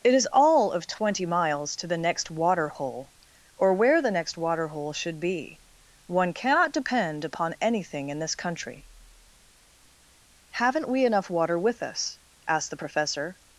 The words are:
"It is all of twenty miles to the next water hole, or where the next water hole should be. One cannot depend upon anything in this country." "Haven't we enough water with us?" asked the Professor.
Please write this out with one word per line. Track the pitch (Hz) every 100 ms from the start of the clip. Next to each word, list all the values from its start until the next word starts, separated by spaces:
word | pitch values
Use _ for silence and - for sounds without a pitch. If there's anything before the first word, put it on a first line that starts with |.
"It | 240
is | 262 220
all | 247 302 320 202
of | 175 -
twenty | - 214 196 175
miles | 170 160 147 147
to | -
the | 170 170
next | 165 170 -
water | 160 165 180 151
hole, | - 139 120 135 _ _ _ _
or | - 190
where | 185 240 320
the | 262
next | 180 160
water | - 165 165 160
hole | 151 147
should | 147 170 156
be. | 175 180 95 - - - - _ -
One | 175 180
cannot | 160 247 302 320
depend | 294 254 247 175 151
upon | 156 - 165 -
anything | 220 233 - 147 139
in | 147
this | 160
country." | - 180 170 - 117 - - - - - - - _ _ _ - _ _ _ _ _ _
"Haven't | - 240 294 302
we | 262
enough | 247 208 185
water | 170 160 170
with | 208 233
us?" | 131 - - - _ _ -
asked | 156 147
the |
Professor. | 156 151 - 151 147 156 - _